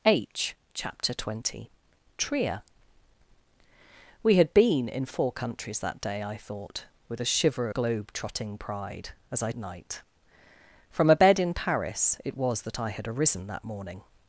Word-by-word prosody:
H. - - +3 0.2
CHAPTER - - -2
twenty 110 +3 -5 0.5
TRIER 285 - -1 1.6
We 220 -3 +7
had 170 -3 +6
been 165 - +5
in 130 +4 -4
four 130 -1 -1
countries 115 -4 -6
that - - -5
day, 105 -1 -4
I 105 +1 -7
thought, 105 -1 -10 0.2
with 115 +1 -7
a - - -3
shiver 125 -3 +3
globe 115 -2 -2
trotting 105 -3 -6
pride, 105 -1 -8 0.2
as - - 0
I 110 0 -2
night. 90 -7 -10 0.9
From 160 -1 +3
a 155 - +11
bed 190 +4 +8
in 175 -1 +1
Paris - - +1
it - - -5
was 125 -5 -1
that 110 +3 -8
I 115 -1 -2
had 105 +1 -8
arisen 115 -6 +2
that 100 +1 -9
morning. 100 -4 -10
115 Hz, 150 wpm, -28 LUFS, 105-135 Hz, 1.6 s, a